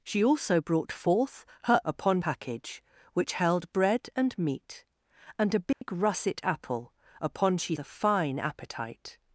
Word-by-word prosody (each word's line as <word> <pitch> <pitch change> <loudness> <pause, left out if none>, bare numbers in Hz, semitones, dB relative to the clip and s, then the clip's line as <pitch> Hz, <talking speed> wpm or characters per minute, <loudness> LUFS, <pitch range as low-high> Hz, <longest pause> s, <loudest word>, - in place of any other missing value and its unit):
She 210 -1 +1
also 230 - +4
brought 160 0 0
forth 225 +10 +1 0.2
her 240 0 +6
upon 180 +4 +2
package, 145 -8 -5 0.3
which 180 - 0
held 175 -1 +1
bread 195 +5 +3
and 260 -2 +1
meat, 170 - -4 0.5
and 215 0 +2
a 215 - +4
big 255 +6 -3
russet 195 +1 0
apple, 125 -9 -3 0.3
upon 185 +4 +2
she 165 0 -1
a 145 - -7
fine 170 -8 +1
appetite. 115 -6 -7
180 Hz, 140 wpm, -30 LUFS, 155-210 Hz, 0.5 s, her